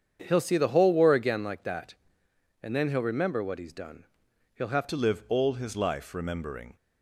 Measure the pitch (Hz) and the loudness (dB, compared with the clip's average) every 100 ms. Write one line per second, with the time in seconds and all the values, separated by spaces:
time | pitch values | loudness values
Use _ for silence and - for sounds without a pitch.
0 | _ _ - 175 - 170 131 147 190 165 | _ _ 0 0 2 0 4 4 6 6
1 | 160 135 117 110 104 95 - 87 - - | 6 6 2 -2 -4 -6 -6 -8 -10 -20
2 | _ _ _ _ _ _ 107 131 147 139 | _ _ _ _ _ _ -6 -2 0 0
3 | 117 120 185 123 95 90 82 - 82 78 | -2 -2 -2 -2 -4 -8 -10 -12 -14 -16
4 | _ _ _ _ _ _ 117 139 - 151 | _ _ _ _ _ _ -4 -2 -2 0
5 | 117 98 - 123 135 123 120 101 95 71 | 0 0 -2 0 0 -2 -6 -2 -2 -2
6 | - 90 85 87 76 64 60 - _ _ | -8 -6 -4 -6 -8 -10 -14 -20 _ _